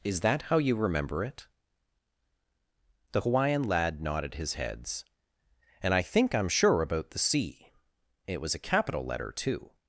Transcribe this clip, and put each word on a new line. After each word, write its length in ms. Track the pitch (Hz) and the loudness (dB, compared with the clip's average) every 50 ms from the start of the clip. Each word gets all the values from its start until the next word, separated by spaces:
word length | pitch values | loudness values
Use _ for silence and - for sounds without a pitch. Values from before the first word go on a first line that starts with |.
| - | -2
Is 180 | 104 95 85 | -2 -2 2
that 220 | 92 107 131 151 - | 2 2 2 2 0
how 140 | - 160 | 2 2
you 180 | 160 147 131 120 | 2 4 2 2
remember 480 | 107 110 98 82 76 73 67 - 82 101 | 2 2 2 2 0 0 -2 -2 -4 -4
it?" 240 | 131 - - - _ _ _ _ _ _ _ _ _ _ _ _ _ _ _ _ _ _ _ _ _ _ _ _ _ _ _ _ _ _ _ _ _ | -4 -8 -14 -20 _ _ _ _ _ _ _ _ _ _ _ _ _ _ _ _ _ _ _ _ _ _ _ _ _ _ _ _ _ _ _ _ _
The 100 | - 107 | -2 -2
Hawaiian 440 | - 120 120 131 135 143 147 143 135 | 0 2 2 2 2 2 2 0 0
lad 380 | 104 92 85 85 82 78 73 | 2 2 2 2 0 -2 -4
nodded 340 | 78 78 76 78 73 71 69 | -4 -2 -2 -2 -4 -6 -6
his 180 | 73 80 73 - | -6 -6 -6 -4
heads. 500 | - 64 57 55 57 58 - - - - _ _ _ _ _ _ _ _ _ _ _ _ _ _ _ | -4 -6 -6 -6 -8 -10 -10 -10 -10 -12 _ _ _ _ _ _ _ _ _ _ _ _ _ _ _
"And 120 | - 92 92 | 0 2 2
I 80 | 92 | 2
think 320 | 90 - - 220 254 254 - | 2 2 2 2 4 4 2
I'm 140 | 113 98 87 | 0 0 0
sure 340 | - - - 208 143 85 | 2 4 6 6 6 4
about 280 | 80 71 85 80 - _ | 2 0 0 -2 -2 _
the 80 | - - | -6 -4
C. 540 | - - - 151 185 147 - - - - _ _ _ _ _ _ _ _ _ _ _ | -2 0 0 0 -2 -2 -8 -14 -20 -20 _ _ _ _ _ _ _ _ _ _ _
It 140 | - 92 73 | -6 -6 -4
was 140 | 73 78 - | -4 -6 -6
a 60 | 80 | -6
capital 440 | - - 185 202 220 - - 71 65 | -4 0 0 0 0 0 -4 -4 -4
letter, 280 | 64 62 - - - | -4 -4 -6 -6 -8
too. 400 | - - - 135 117 - - - _ _ _ | -8 -4 -4 -2 -4 -4 -6 -14 _ _ _